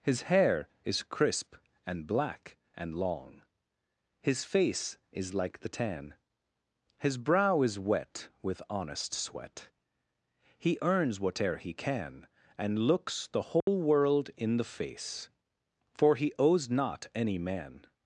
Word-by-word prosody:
His 130 -4 +1
hair 185 +2 +4 0.2
is - - 0
crisp, - - 0 0.3
and 85 -4 -6
black, - - -2 0.2
and 85 -1 -7
long, 85 -7 -4 0.8
His 135 -1 +1
face 195 -2 +1
is 95 0 -6
like 90 -2 -2
the - - -7
tan; 85 -12 -5 0.8
His 140 -3 0
brow 180 +5 +5
is 115 -6 +2
wet 100 +2 -2
with 95 -1 -4
honest - - -4
sweat, - - -6 0.9
He 170 0 +1
earns 170 - +2
whate'er 95 -2 0
he - - -9
can, 65 0 -5 0.3
And 105 +1 -1
looks 160 +11 +1
the - - -3
whole 190 +4 +3
world 145 -3 +4
in 115 +1 +1
the 120 - +1
face, 115 - -7 0.6
For 150 0 +6
he 150 0 -1
owes 150 +1 +5
not 130 +2 -1
any 110 -4 0
man. 85 -6 -6
120 Hz, 135 wpm, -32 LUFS, 95-150 Hz, 0.9 s, For